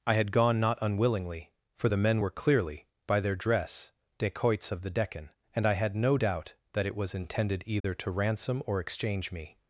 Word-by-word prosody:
I 115 - +5
had 110 -2 +2
gone 115 +1 +5
not 110 +2 +2
unwillingly, 100 -6 -1 0.2
for - - +1
the 100 -4 +3
men 110 +1 +3
were 100 -2 0
clearly, 95 - +1 0.2
by 105 - +4
their 100 -1 0
dress, 110 -1 0 0.3
Dacoits 110 -6 +1
of 95 -4 -5
the 95 - -6
Deccan, 85 -6 -3 0.2
and 115 -2 +1
I 105 - +5
had 105 +1 -1
no 130 +5 +4
doubt 105 - -1 0.2
that 100 -1 0
it 100 - -4
was 100 -3 -1
intended 95 +1 -2
either 105 -4 -2
to 95 - -4
ransom 110 +7 0
or 100 -4 -1
exchange 95 0 -1
me. 80 -4 -11
105 Hz, 200 wpm, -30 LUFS, 95-110 Hz, 0.3 s, I